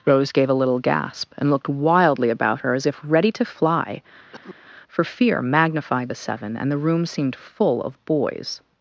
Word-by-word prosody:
Rose 140 -1 +4
gave 135 -2 +3
a 135 - +4
little 130 -1 +1
gasp 75 - -2
and 145 - +1
looked 140 0 -1
wildly 145 -4 +4
about 110 -1 0
her - - 0
as 135 +3 -1
if 145 - -2
ready 160 +8 +3
to 245 - -1
fly, 165 -5 -1 0.9
for - - -1
fear 235 -4 +1
magnified 150 -2 +1
the - - -7
seven 110 0 -7
and 135 +4 -2
the 145 0 -2
room 165 +2 +1
seemed 140 -6 -3
full - - -1
of - - -10
boys. - - -2
140 Hz, 185 wpm, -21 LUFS, 125-160 Hz, 0.9 s, Rose